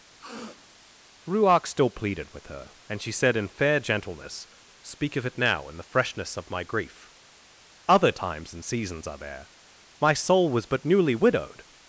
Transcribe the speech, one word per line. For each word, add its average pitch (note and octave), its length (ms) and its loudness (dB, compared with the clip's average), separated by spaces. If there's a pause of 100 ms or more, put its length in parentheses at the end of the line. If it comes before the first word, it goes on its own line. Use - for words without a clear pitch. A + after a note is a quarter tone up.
(1300)
Ruark F#3 380 4
still B2+ 240 2
pleaded F2+ 440 -6
with - 140 -16
her, C2+ 240 -14 (180)
and G#2 120 -6
she A2+ 100 -6
said B2 240 2
in G#2 120 0
fair D3 320 0
gentleness, F#2 680 -6 (340)
'Speak - 340 -6
of B2 100 -4
it - 120 -6
now F2+ 320 0
in E2 80 -14
the E2+ 60 -12
freshness - 520 -2
of F#2 140 -10
my F2+ 140 -4
grief! - 480 -8 (760)
Other F3 240 6
times E2 420 -8
and E2 120 -10
seasons F2+ 420 -6
are D2+ 120 -10
there. C#2+ 320 -14 (500)
My D3+ 140 4
soul F3+ 360 4
was A#2+ 160 0
but C3 200 -4
newly D#3+ 300 4
widowed!' C#3 480 0 (240)